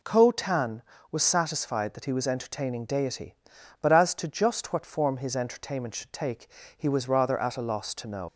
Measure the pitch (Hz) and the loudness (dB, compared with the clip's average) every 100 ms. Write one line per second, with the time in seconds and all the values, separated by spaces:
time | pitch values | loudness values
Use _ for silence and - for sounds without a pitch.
0 | - 220 240 233 - 165 120 113 _ - | 2 6 6 6 -2 0 0 -4 _ -20
1 | _ 160 - 180 156 151 - 113 107 - | _ -2 2 2 0 -6 -4 -2 -2 -4
2 | - 131 131 127 - - 135 120 113 139 | -4 -2 0 -4 -6 -6 -4 -4 -2 -2
3 | 135 - - _ _ - - - 147 160 | -2 -4 -12 _ _ -20 -20 -2 6 6
4 | 175 - 165 - 214 - - 165 - - | 6 0 -8 0 0 0 -6 -6 -4 0
5 | 147 131 131 127 123 - - 139 120 - | 0 0 -4 -2 -4 -8 -8 -6 -6 -10
6 | - - 143 113 - - - _ 151 139 | -14 -6 -6 -6 -12 -20 -20 _ 0 0
7 | 123 131 127 131 123 123 117 107 - - | 2 2 4 2 -2 -4 -4 -4 -4 -10
8 | 113 101 85 | -8 -8 -8